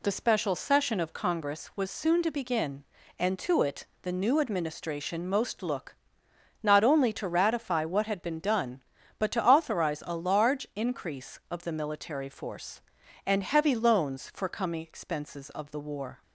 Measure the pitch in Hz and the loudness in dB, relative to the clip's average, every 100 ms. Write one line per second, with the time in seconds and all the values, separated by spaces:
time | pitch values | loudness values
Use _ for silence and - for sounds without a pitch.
0 | 208 - - 214 208 180 - 285 285 202 | -2 0 2 2 2 -2 2 2 2 -2
1 | 160 - 196 170 151 151 - - 190 - | -2 -2 -2 -2 -4 -8 -10 -6 -6 -2
2 | 320 339 330 294 262 240 147 139 - _ | 2 2 2 -4 -2 0 0 -4 -14 _
3 | - - 180 185 - 339 147 - - _ | -20 -2 -2 -2 0 2 2 -2 -18 _
4 | 180 180 202 302 277 190 160 - - 147 | -4 0 2 2 0 -2 -4 -6 -6 -6
5 | - 165 180 202 240 - 175 135 - _ | -6 -6 0 0 0 -4 -4 -4 -6 _
6 | _ _ _ _ _ _ 214 202 220 311 | _ _ _ _ _ _ 4 6 6 6
7 | 247 208 190 170 208 233 - 165 160 190 | 4 0 0 2 2 0 -2 -2 0 -2
8 | 220 190 170 160 196 214 127 131 _ _ | -2 -4 -4 -4 0 0 -2 -8 _ _
9 | - _ 208 240 - 294 330 190 156 151 | -20 _ -2 2 6 6 6 0 0 0
10 | - 170 180 196 233 269 - - 233 247 | -4 -4 2 4 4 2 -6 -4 -2 -2
11 | 175 139 - - _ 170 170 156 151 151 | -6 -8 -12 -18 _ -6 -4 -4 -4 -6
12 | - 143 135 - 131 107 - - _ _ | -6 -6 -6 -6 -8 -8 -12 -16 _ _
13 | - - - 202 190 302 302 233 233 214 | -20 -10 -2 0 2 2 4 4 4 4
14 | 143 135 - - 185 - 180 165 160 - | 2 -4 -10 -6 -6 -2 -4 -4 -8 -16
15 | - 156 147 143 139 - 143 151 147 143 | -6 -6 -6 -12 -10 -10 -8 -8 -6 -6
16 | 131 135 _ | -6 -10 _